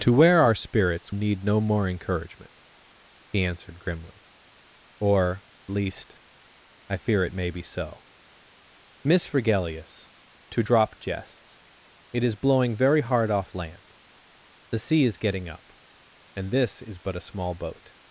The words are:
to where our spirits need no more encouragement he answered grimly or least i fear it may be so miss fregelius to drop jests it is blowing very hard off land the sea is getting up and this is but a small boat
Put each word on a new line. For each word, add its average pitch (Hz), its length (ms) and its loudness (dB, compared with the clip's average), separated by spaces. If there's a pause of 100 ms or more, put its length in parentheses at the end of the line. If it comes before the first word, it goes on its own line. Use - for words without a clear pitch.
to 123 100 4
where 165 300 8
our 117 140 6
spirits 90 580 -2
need 101 320 -2
no 107 160 4
more 107 260 2
encouragement - 760 -6 (580)
he - 180 -2
answered 87 380 -6
grimly 85 460 -10 (760)
or 98 460 2 (260)
least 101 500 -6 (680)
i 98 80 -4
fear 101 260 2
it 85 120 -2
may 90 160 -2
be 85 100 -8
so - 460 -10 (1000)
miss 170 220 2
fregelius 92 840 -2 (400)
to - 140 -2
drop 110 400 2
jests - 640 -10 (500)
it 117 100 0
is 113 140 0
blowing 127 400 2
very 139 240 4
hard 117 280 0
off 98 240 0
land 85 400 -10 (800)
the 110 80 -2
sea 156 240 2
is 117 140 2
getting 92 320 -4
up - 240 -16 (600)
and 95 200 -6
this 127 280 0
is 95 160 -12
but 90 200 -6
a 85 100 -10
small 90 260 -6
boat 85 400 -10 (180)